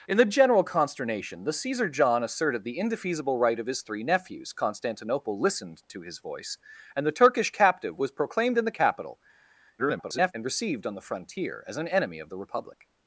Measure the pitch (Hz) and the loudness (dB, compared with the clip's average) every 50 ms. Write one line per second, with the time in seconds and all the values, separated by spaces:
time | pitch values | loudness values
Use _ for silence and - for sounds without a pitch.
0 | - - 190 214 247 208 202 277 269 254 240 196 180 - - 170 147 - - - | -4 2 4 4 4 4 6 6 6 8 8 4 4 4 2 2 2 2 0 -4
1 | 127 117 110 101 92 - 90 85 95 139 156 - - 254 269 240 233 170 135 139 | -4 -2 -2 -4 -4 -8 -10 -4 -4 -4 -4 -4 -4 -4 -2 -2 -2 -2 4 4
2 | 147 123 120 120 120 110 - - 160 151 123 113 98 120 120 156 202 226 226 214 | 6 6 6 2 2 -2 -2 0 0 0 0 -2 -4 -6 -6 -4 -2 -2 -4 -4
3 | - 185 170 151 143 135 131 120 120 117 117 110 110 117 135 - - - 107 104 | -4 -4 -4 -2 -2 -2 2 4 4 4 4 2 -2 -4 -4 -6 -6 -6 -6 -6
4 | 113 143 175 185 185 - 104 67 - - - - 131 107 104 - - 120 107 - | 0 0 0 0 0 -6 -14 -12 -12 -12 -6 -2 -2 -2 -2 -4 -6 -6 -6 -6
5 | 113 107 127 143 _ 110 104 101 101 98 - - 101 87 82 - _ _ - 98 | -2 -2 -2 -2 _ -4 -4 0 0 0 0 -2 -10 -12 -16 -18 _ _ -16 -14
6 | 82 87 82 - _ 82 73 71 - - - _ _ - - - - - - 139 | -12 -12 -16 -12 _ -10 -10 -10 -10 -12 -12 _ _ -20 -20 -20 -20 -8 -6 -2
7 | 147 156 151 - 247 247 247 240 208 - - - 208 185 180 - - 95 80 - | -2 -2 4 6 6 6 6 4 -2 -2 4 6 6 6 6 2 -6 -8 -2 -2
8 | 139 - _ - 147 - - 220 233 247 240 233 220 220 - - 156 113 - - | -4 -4 _ -4 -4 -2 0 0 0 2 0 0 -2 -2 0 2 2 2 2 0
9 | 90 67 60 _ _ _ _ _ _ _ _ _ _ _ _ - 131 143 123 87 | -10 -14 -14 _ _ _ _ _ _ _ _ _ _ _ _ -2 -2 -2 -2 -2
10 | - 101 - 127 185 185 - 113 113 131 - - 233 220 151 107 - 113 101 95 | -6 -8 0 0 0 0 0 -6 -6 -6 -4 -4 -2 -4 -4 -4 -4 -6 -8 -8
11 | - - 117 95 - - - 196 170 107 64 53 - - 104 135 160 170 175 196 | -8 -8 -8 -8 -8 -10 -8 -6 -6 -6 -6 -8 -12 -10 -8 -6 -6 0 0 0
12 | 151 98 82 78 78 76 95 92 98 _ - 123 120 - - _ - _ _ _ | 0 0 -6 -12 -12 -12 -10 -12 -10 _ -8 -8 -8 -8 -20 _ -20 _ _ _
13 | _ | _